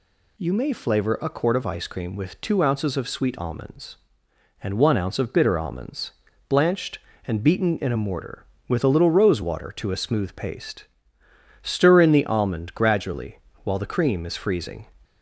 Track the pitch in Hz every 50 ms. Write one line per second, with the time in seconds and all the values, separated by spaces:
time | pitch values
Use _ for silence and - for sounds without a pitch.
0 | _ _ _ _ _ _ _ _ 180 165 185 214 269 302 269 - - 123 107 107
1 | 101 107 113 - - 107 - - - 117 117 127 127 98 87 87 - - - 92
2 | 87 90 95 101 95 90 - _ - - 208 196 160 135 143 139 - 147 127 143
3 | 120 - - - 143 127 - - 85 85 78 - - - - - - - - _
4 | _ _ _ _ _ _ _ _ _ _ _ _ - 95 98 107 139 156 143 98
5 | 90 92 - - 131 113 - 175 147 113 90 80 80 71 - 64 58 - - -
6 | - - _ _ _ _ _ _ _ _ 135 139 151 170 190 - - - - -
7 | _ - - _ _ - 113 104 107 143 180 - 185 175 165 - - 127 120 113
8 | 104 101 92 78 - - - - - - _ _ _ - 123 120 - 135 139 156
9 | 175 170 160 185 220 214 156 107 90 85 80 - - - - - - 101 92 -
10 | - - 117 107 98 90 - - - 95 - - - - - - - _ _ _
11 | _ _ _ _ _ _ _ _ _ _ _ _ - - - - - 180 180 180
12 | 170 160 151 147 - - 113 110 104 98 87 80 85 90 _ - 113 110 107 101
13 | - 98 85 65 62 65 - _ _ - _ _ - 101 95 98 104 - - -
14 | 165 139 104 87 85 85 - - - 107 92 87 - - 50 52 113 - _ _
15 | _ _ _ _